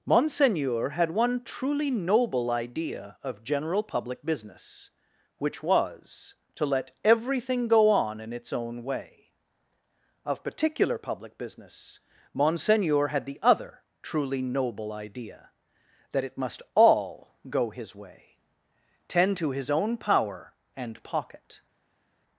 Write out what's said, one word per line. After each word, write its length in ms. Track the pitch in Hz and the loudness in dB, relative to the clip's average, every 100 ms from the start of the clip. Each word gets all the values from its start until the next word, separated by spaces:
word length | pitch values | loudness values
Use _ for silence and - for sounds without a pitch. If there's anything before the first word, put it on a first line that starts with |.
Monseigneur 840 | - 180 302 - 269 175 135 117 131 | 4 4 4 2 2 2 0 0 -2
had 220 | 147 165 | 0 0
one 320 | 180 240 247 | 2 0 0
truly 480 | - - 269 285 294 | -6 -6 -2 -2 -2
noble 580 | 240 170 214 233 127 120 | -2 2 2 4 0 0
idea 680 | 120 120 131 160 107 101 - | -2 -2 -4 -4 -6 -10 -8
of 200 | 135 107 | -8 -8
general 400 | 113 143 156 190 | -4 -2 0 -2
public 420 | 214 123 113 123 | -2 -4 -4 -6
business, 640 | 151 143 107 90 - - - _ _ _ _ _ | -2 -4 -4 -14 -12 -10 -12 _ _ _ _ _
which 240 | 143 147 | -4 -4
was, 720 | 156 180 92 85 - - - - _ | 2 2 2 -6 -12 -12 -12 -16 _
to 100 | - | -4
let 260 | 143 135 - _ | 0 0 -2 _
everything 640 | 214 226 240 269 - 254 233 | 4 4 2 -4 -2 -2 4
go 220 | 226 214 | 6 6
on 300 | 202 110 107 | 4 2 -4
in 140 | 110 | -8
its 180 | 120 - | -8 -4
own 320 | 131 117 120 | -4 -4 -6
way; 500 | 120 127 92 _ _ _ _ _ _ _ _ _ _ _ | -6 -6 -6 _ _ _ _ _ _ _ _ _ _ _
of 180 | 143 143 | -6 -4
particular 540 | - - 311 - 165 117 | -4 -2 -2 2 0 0
public 400 | - 107 110 - | -4 -6 -8 -10
business, 640 | 120 - 98 - - - _ _ _ | -10 -10 -12 -12 -10 -12 _ _ _
Monseigneur 760 | 131 151 165 - 214 175 147 143 | 0 0 2 2 4 4 2 2
had 180 | 143 123 | -2 -4
the 120 | 139 | 0
other 420 | 240 185 95 - _ _ | 4 4 0 -16 _ _
truly 400 | - 156 139 135 | -4 -2 -2 -2
noble 520 | 127 131 127 107 107 | -2 0 -2 -4 -8
idea 580 | 107 107 113 110 - - _ _ _ _ _ _ | -8 -10 -10 -12 -14 -20 _ _ _ _ _ _
that 100 | 139 | -2
it 140 | 131 - | -2 -4
must 240 | 127 - - - | -4 -4 -2 6
all 600 | 226 113 95 80 - _ 139 | 6 6 0 -12 -20 _ -4
go 200 | 139 117 | -2 -2
his 240 | 101 110 | -4 -10
way 320 | 101 98 85 _ _ _ _ _ _ _ _ _ | -12 -16 -18 _ _ _ _ _ _ _ _ _
tend 280 | 175 190 196 | 2 2 2
to 160 | 160 | 0
his 200 | 135 135 | -2 0
own 260 | 147 208 233 | 0 0 -4
power 560 | 208 165 107 90 - _ _ - | 2 2 2 -6 -14 _ _ -8
and 260 | 120 107 | -8 -8
pocket. 600 | - 160 131 - _ - _ _ _ _ _ _ _ | -4 -4 -4 -20 _ -20 _ _ _ _ _ _ _